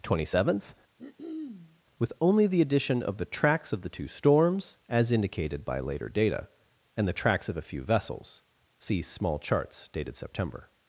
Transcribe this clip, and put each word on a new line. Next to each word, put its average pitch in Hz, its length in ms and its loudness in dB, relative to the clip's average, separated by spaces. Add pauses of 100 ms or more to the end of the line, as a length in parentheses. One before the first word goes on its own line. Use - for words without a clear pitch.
Twenty 80 300 0
seventh), 151 460 0 (1200)
with 117 220 0
only 208 260 6
the 180 160 2
addition 139 400 2
of 101 160 -4
the 90 60 -2
tracks - 480 0
of 95 100 -4
the 90 80 -8
two 71 180 -8
storms 170 720 4 (100)
(as 120 240 2
indicated 82 520 0
by 65 160 -2
later 67 280 -4
data) 104 400 0 (480)
and 104 120 0
the 87 60 -2
tracks - 340 0
of 85 80 -6
a 80 60 -6
few 71 200 -10
vessels - 640 -2 (340)
(see 90 240 -2
small 82 360 -4
charts - 500 -4
dated 67 280 -8
September. - 540 -8 (180)